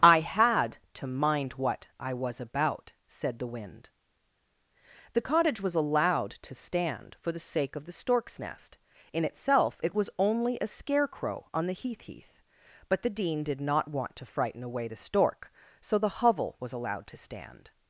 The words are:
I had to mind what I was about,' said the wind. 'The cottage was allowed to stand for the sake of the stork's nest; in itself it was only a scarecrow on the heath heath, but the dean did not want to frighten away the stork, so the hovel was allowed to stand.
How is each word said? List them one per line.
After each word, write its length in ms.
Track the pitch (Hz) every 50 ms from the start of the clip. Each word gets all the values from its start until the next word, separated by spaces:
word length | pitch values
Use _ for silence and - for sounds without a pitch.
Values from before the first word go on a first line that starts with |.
| -
I 180 | 170 170 160
had 580 | 160 - - 208 226 240 226 165 123 113 - - _ _ _
to 100 | - 147
mind 480 | 131 127 135 147 151 151 147 139 131 -
what 360 | 131 131 123 - - - - _ -
I 160 | 127 131 131
was 260 | 123 127 123 117 -
about,' 540 | 123 113 - 117 151 147 107 - _ - _ _ _
said 320 | - - - - 135 120
the 80 | 117 127
wind. 460 | 120 117 117 107 92 78 - - - _ _ _ _ _ _ _ _ _ _ _ _ _ _ _ _ _ _ _ - - - - - _
'The 80 | 240
cottage 400 | - - 285 330 320 320 240 202
was 140 | 190 185 170
allowed 560 | 170 151 147 151 151 160 180 170 131 107 101 - -
to 140 | - - 127
stand 600 | - - - - 175 175 160 120 - - - - _
for 100 | - 170
the 140 | 165 165 -
sake 300 | - - 165 143 135 -
of 100 | 147 147
the 60 | 170
stork's 480 | 175 - - - 247 240 - - - -
nest; 400 | 117 85 - - - - - _ _ _ _ - - -
in 140 | - 165 165
itself 560 | 143 - - - - 277 247 143 117 - -
it 140 | - 147 147
was 160 | 208 202 - _ -
only 400 | 196 208 226 233 233 247 247 -
a 60 | -
scarecrow 840 | 214 - - - - 285 285 294 - - - - 110 98 - - _
on 140 | - 156 165
the 80 | 185 185
heath 280 | - - 254 226 -
heath, 400 | - - - 113 - - - _ _ _ _ _ _ - - - - _
but 120 | 190 -
the 80 | - 247
dean 340 | 202 214 196 170 156 151 151
did 160 | 147 139 135
not 280 | 143 143 143 151 -
want 280 | 156 151 139 120 - -
to 80 | - 127
frighten 360 | - - - 127 117 - 117 123
away 240 | 123 120 123 117
the 120 | 113 110
stork, 520 | - - - - 202 175 - - _ - - _ - - - - _
so 180 | - - 214
the 220 | 202 208 202 - -
hovel 380 | 240 240 208 165 117 87 - _
was 140 | 127 120 131
allowed 340 | 120 120 107 101 92 -
to 100 | - -
stand. 520 | - - - 120 98 71 - 62 55 - - _ _ _